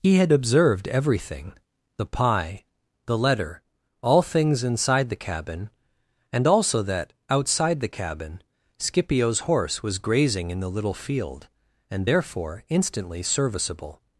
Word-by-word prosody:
He 190 Hz, 0 st, +6 dB
had 185 Hz, -3 st, +5 dB
observed 130 Hz, -, +4 dB
everything: 130 Hz, -3 st, -2 dB, 0.4 s
the -, -, -4 dB
pie, 100 Hz, -7 st, -1 dB, 0.4 s
the 115 Hz, -, -1 dB
letter, 135 Hz, +3 st, 0 dB, 0.4 s
all 160 Hz, +9 st, +6 dB
things 155 Hz, -6 st, +1 dB
inside 125 Hz, +2 st, +2 dB
the -, -, -5 dB
cabin, 90 Hz, +6 st, -8 dB, 0.6 s
and 120 Hz, +1 st, +1 dB
also 200 Hz, -, +4 dB
that 95 Hz, -2 st, -5 dB, 0.2 s
outside 140 Hz, +4 st, +2 dB
the 110 Hz, -, -3 dB
cabin 80 Hz, -1 st, -9 dB, 0.4 s
Scipio's 125 Hz, -, +1 dB
horse 165 Hz, -7 st, -1 dB
was 100 Hz, -4 st, -3 dB
grazing 110 Hz, -6 st, +1 dB
in 90 Hz, +1 st, -6 dB
the 90 Hz, -1 st, -5 dB
little 105 Hz, 0 st, -3 dB
field, 135 Hz, +6 st, -7 dB, 0.4 s
and 95 Hz, -1 st, -5 dB
therefore 100 Hz, -, -1 dB
instantly 105 Hz, -, -2 dB
serviceable. 120 Hz, 0 st, -2 dB
120 Hz, 130 wpm, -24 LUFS, 95-145 Hz, 0.6 s, He